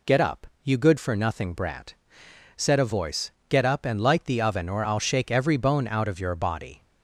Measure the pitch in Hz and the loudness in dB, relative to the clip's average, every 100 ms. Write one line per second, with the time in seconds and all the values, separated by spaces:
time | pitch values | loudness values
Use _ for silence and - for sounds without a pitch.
0 | - 135 110 - - _ 135 131 147 156 | 4 2 2 -4 -16 _ -2 4 4 4
1 | - 104 110 - 92 85 87 67 - - | 0 -2 -2 -2 -8 -4 -6 -8 -16 -20
2 | _ - - - - - - 139 123 104 | _ -20 -20 -20 -20 -6 0 2 2 -2
3 | 80 - - _ _ 139 127 143 127 107 | -4 -6 -8 _ _ 2 2 -2 -2 0
4 | 120 165 - 120 110 101 85 101 107 107 | 2 2 0 0 0 -2 -4 -4 -2 -2
5 | - 135 - 120 143 143 131 143 117 110 | 0 -2 0 0 2 2 2 0 0 -2
6 | 107 90 92 85 92 80 64 - _ _ | -2 -2 -4 -2 -2 -4 -10 -18 _ _